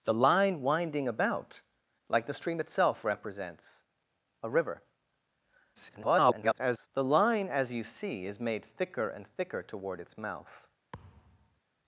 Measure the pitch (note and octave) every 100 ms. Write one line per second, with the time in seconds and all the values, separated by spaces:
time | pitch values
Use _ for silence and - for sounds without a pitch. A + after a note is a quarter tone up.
0 | - A2 C3 F3+ G3 E3 B2+ D#3 E3+ D3
1 | C3 A2+ G#3 G3+ - - _ _ _ _
2 | _ A#2 B2+ C3+ E3+ E3+ D#3 - E3+ A#2
3 | A2 G2+ G#2+ G2 F2+ D#2+ - - _ _
4 | _ _ _ _ A2+ D3 C3 - _ _
5 | _ _ _ _ _ _ _ - - G2
6 | G#2+ E3+ C3+ A2 - - C3 A#2+ - -
7 | C3 D#3 A3 A3 F#3+ C#3 B2 A#2+ G#2+ -
8 | G3+ A2 F#2 G2+ A#2 G#2+ - - F#3 -
9 | G#2+ G2+ G2 - F3+ G2+ - G2+ F#2+ F2+
10 | F2 - G#2+ E2+ - - _ _ _ -
11 | - - _ _ _ _ _ _